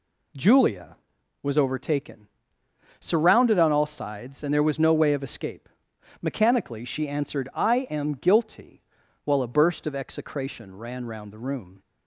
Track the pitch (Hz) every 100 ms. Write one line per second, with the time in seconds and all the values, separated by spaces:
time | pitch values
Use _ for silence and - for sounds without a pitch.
0 | _ _ _ 139 156 269 175 95 80 78
1 | _ _ _ _ 143 139 135 131 - 143
2 | - 101 104 _ _ _ _ _ _ _
3 | - 165 165 214 247 196 160 147 147 -
4 | 104 104 127 139 143 147 151 147 160 156
5 | 151 143 135 - 143 90 _ _ _ _
6 | _ - 165 - 220 254 - 110 123 -
7 | 147 143 147 147 131 - 202 247 269 151
8 | 147 139 175 214 - - 85 - _ _
9 | _ _ - 143 123 135 165 - 151 139
10 | 131 - - 147 135 - 98 95 117 127
11 | 120 110 104 107 127 139 90 98 _ _